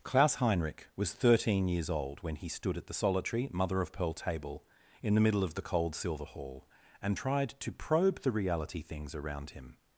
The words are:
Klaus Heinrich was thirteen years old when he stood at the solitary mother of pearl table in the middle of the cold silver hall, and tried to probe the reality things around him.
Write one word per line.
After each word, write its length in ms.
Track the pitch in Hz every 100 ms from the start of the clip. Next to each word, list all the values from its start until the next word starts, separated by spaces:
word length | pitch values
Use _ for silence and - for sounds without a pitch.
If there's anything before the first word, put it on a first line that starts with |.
Klaus 320 | - 127 147
Heinrich 520 | - 120 95 80 - -
was 180 | - 98
thirteen 540 | - 127 113 - 98 92
years 200 | 87 80
old 360 | 78 69 71
when 120 | 82
he 140 | 78 82
stood 260 | - 101
at 120 | 85 -
the 60 |
solitary 560 | 82 104 92 - 113 131
mother 300 | 90 92 92
of 100 | 90
pearl 220 | - 87
table 520 | 78 - 82 73 73 _ _ _ -
in 100 | 110
the 80 | 107
middle 220 | 110 104
of 100 | 90
the 80 | 78
cold 340 | - 87 85
silver 300 | 78 87 76
hall, 420 | 73 78 67 65 _ _ _ -
and 140 | 101
tried 440 | 98 131 139 139 -
to 120 | -
probe 480 | - - 160 190 190
the 100 | 131
reality 500 | 107 95 85 78 85
things 320 | - 76 73
around 380 | 76 73 71 73
him. 280 | 76 64 - _